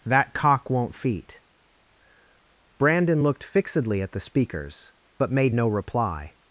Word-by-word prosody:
That 135 +4 +3
cock 140 -2 +3
won't 125 -2 -1
feet." 115 -10 -6 1.4
Brandon 160 +1 +4
looked 145 -2 0
fixedly 135 - 0
at 95 - -7
the 100 - -5
speakers, 90 - -4 0.2
but - - 0
made 130 -2 +3
no 115 -1 +2
reply. 100 -7 -3
125 Hz, 130 wpm, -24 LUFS, 100-140 Hz, 1.4 s, Brandon